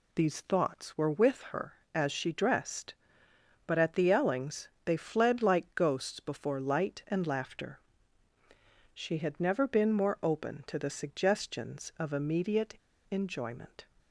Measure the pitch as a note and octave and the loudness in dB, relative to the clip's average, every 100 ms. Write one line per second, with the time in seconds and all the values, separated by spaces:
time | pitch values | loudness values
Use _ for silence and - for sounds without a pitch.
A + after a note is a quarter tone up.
0 | _ - D#3 - - F#3 D3+ - - - | _ 0 0 0 0 2 2 -2 -12 -2
1 | D#3 D3+ A#3+ - - - - - _ E3 | 0 4 2 2 -10 -8 -8 -14 _ 0
2 | C#3+ - E3+ D#3 G#3 B3 - - - - | 0 0 -4 0 0 0 -2 -12 -12 -20
3 | _ _ _ _ _ _ - E3 E3 - | _ _ _ _ _ _ -2 2 2 4
4 | F3+ G#3 B3 B2+ C#3 - - _ - E3 | 4 4 4 0 -4 -10 -14 _ -2 -2
5 | - A3 A#3 A#3+ G#3+ F3+ - - E3+ C3 | 0 2 4 4 4 4 0 0 2 2
6 | - - - C#3+ D3 C#3 C3+ C#3+ G3 - | -4 -10 -10 -6 -4 -4 0 0 0 -4
7 | - F#3+ E3 C3+ C3 - - C#3 _ _ | -4 -2 0 -2 -6 -10 -12 -14 _ _
8 | _ _ _ _ _ - _ _ _ - | _ _ _ _ _ -20 _ _ _ -14
9 | - D#3+ D#3 - F3 G3 C4+ A3 G#3+ G#3+ | -4 -2 -2 0 0 2 2 4 4 4
10 | G3 - E3 D#3 A2+ C#3 - D3+ C#3+ - | 2 2 0 0 -4 -10 -8 -6 -4 -6
11 | C#3+ - F#3 G#3 - - A#2 C#3 - - | -10 0 2 2 -2 -8 -8 -10 -14 -8
12 | D#3 C#3+ D3 E3 F3+ G#3 A3 - _ _ | -4 -2 0 -2 0 0 -2 -10 _ _
13 | _ G3 F#3+ - A#2 A#2+ - - - _ | _ -4 -4 -4 -6 -8 -14 -18 -20 _
14 | _ | _